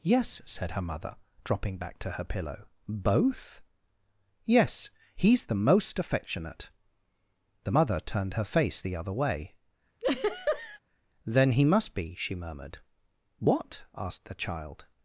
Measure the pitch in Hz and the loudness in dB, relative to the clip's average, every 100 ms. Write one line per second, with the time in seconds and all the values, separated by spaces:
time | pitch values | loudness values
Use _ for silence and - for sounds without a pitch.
0 | 165 254 226 - - - 90 - 87 78 | 4 4 2 -2 -4 -2 -2 -4 -4 -6
1 | - - _ _ - 104 104 92 87 - | -10 -12 _ _ -2 0 0 -6 -10 -8
2 | 95 - 90 98 78 - - _ - 107 | -8 -6 -4 -4 -4 -8 -16 _ -8 -2
3 | 98 107 254 - - - - _ _ _ | 2 4 4 0 -12 -18 -20 _ _ _
4 | _ _ _ _ - 240 156 - - _ | _ _ _ _ 4 4 4 0 -4 _
5 | _ - 190 247 - 101 110 196 - - | _ 2 6 6 4 2 6 4 4 -4
6 | - 117 - 90 80 - - _ _ _ | -2 -4 -4 -8 -8 -12 -18 _ _ _
7 | _ _ _ _ _ _ - 120 143 87 | _ _ _ _ _ _ 0 2 4 0
8 | - 104 95 113 104 170 123 - 95 87 | -2 -2 -2 -2 0 0 2 0 -2 -6
9 | 90 101 143 76 82 _ _ _ _ _ | -6 -4 -2 -4 -8 _ _ _ _ _
10 | 480 277 415 698 719 - 906 831 _ _ | -2 0 -2 -2 -2 -2 -6 -16 _ _
11 | _ _ - 120 135 120 143 202 - - | _ _ 0 2 4 4 4 4 2 -4
12 | 82 90 - 90 85 71 69 - _ _ | -8 -8 -6 -6 -8 -10 -12 -16 _ _
13 | _ _ _ _ 117 277 - - - - | _ _ _ _ 0 0 -2 -10 -10 -10
14 | 95 - - - - 82 76 67 - _ | -6 -6 -8 -8 -6 -6 -10 -14 -20 _